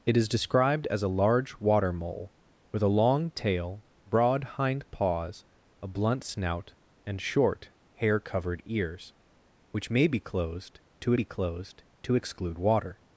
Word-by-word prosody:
It 120 Hz, 0 st, +3 dB
is 115 Hz, -2 st, +5 dB
described 130 Hz, +6 st, +3 dB
as 105 Hz, 0 st, -2 dB
a -, -, +2 dB
large 105 Hz, +8 st, +2 dB
water 105 Hz, -3 st, +4 dB
mole, 85 Hz, 0 st, -8 dB, 0.4 s
with 105 Hz, -, -3 dB
a 105 Hz, -, +5 dB
long 125 Hz, +11 st, +4 dB
tail, 95 Hz, -, -3 dB, 0.2 s
broad 120 Hz, +6 st, +3 dB
hind 135 Hz, +1 st, -2 dB
paws, 85 Hz, -3 st, -2 dB, 0.4 s
a 100 Hz, -, -9 dB
blunt 110 Hz, +7 st, 0 dB
snout, 85 Hz, -4 st, -4 dB, 0.3 s
and 100 Hz, -2 st, -6 dB
short, -, -, +1 dB, 0.2 s
hair 105 Hz, -2 st, +2 dB
covered 90 Hz, -4 st, -5 dB
ears, 95 Hz, -6 st, -4 dB, 0.6 s
which 105 Hz, +1 st, -5 dB
may 135 Hz, +7 st, +6 dB
be 125 Hz, -9 st, -1 dB
closed 90 Hz, -1 st, -6 dB, 0.2 s
to 120 Hz, -, +2 dB
be 120 Hz, -1 st, +3 dB
closed 90 Hz, -1 st, -6 dB, 0.2 s
to 125 Hz, -, +2 dB
exclude 90 Hz, -8 st, -2 dB
water. 100 Hz, 0 st, +1 dB
105 Hz, 150 wpm, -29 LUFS, 90-120 Hz, 0.6 s, may